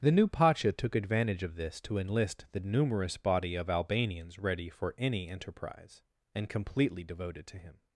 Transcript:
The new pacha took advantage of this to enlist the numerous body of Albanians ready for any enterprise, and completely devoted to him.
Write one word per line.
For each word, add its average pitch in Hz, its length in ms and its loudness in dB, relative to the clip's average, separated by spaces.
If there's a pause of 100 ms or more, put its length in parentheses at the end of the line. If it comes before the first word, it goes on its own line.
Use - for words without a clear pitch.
The 143 100 6
new 202 160 6
pacha 156 440 4
took - 240 -2
advantage 107 480 2
of 82 120 -6
this 80 260 -6
to 104 180 -2
enlist 101 540 0
the 101 60 -4
numerous 101 580 0
body 90 360 2
of 87 160 -2
Albanians 87 680 0
ready 92 280 -2
for 85 300 -6
any 113 320 -2
enterprise, - 720 -10 (320)
and 104 160 -4
completely 107 540 0
devoted 87 420 -8
to - 140 -14
him. 85 220 -18 (140)